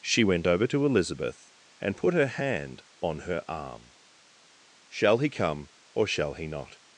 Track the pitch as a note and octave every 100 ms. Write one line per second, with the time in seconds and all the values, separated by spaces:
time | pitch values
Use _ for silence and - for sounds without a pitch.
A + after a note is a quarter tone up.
0 | - - G#2 F2 F2 F2 A#2+ C#3+ C#3+ A2+
1 | E2+ C#2+ B1+ - - - - _ G2 G2
2 | F3 E3+ C3+ - C#3 F#2+ C#2 B1 - _
3 | F2 D#2 E2 E2+ - D#2+ C#2 A#1 A#1+ _
4 | _ _ _ _ _ _ _ _ _ -
5 | G#2 A#2 D3 - F2 D2 C#2+ _ _ -
6 | G#2+ - D2+ C#2+ D#2+ D2+ C2 - _